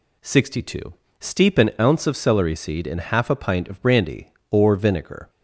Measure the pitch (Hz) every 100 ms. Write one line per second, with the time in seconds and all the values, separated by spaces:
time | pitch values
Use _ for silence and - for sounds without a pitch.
0 | _ _ - 139 131 123 - - - -
1 | _ _ - - 196 160 107 - 117 160
2 | 156 135 135 107 82 80 - 78 80 85
3 | - 110 - 143 - 92 - 95 123 123
4 | 85 60 - _ _ 104 104 98 104 87
5 | - - - _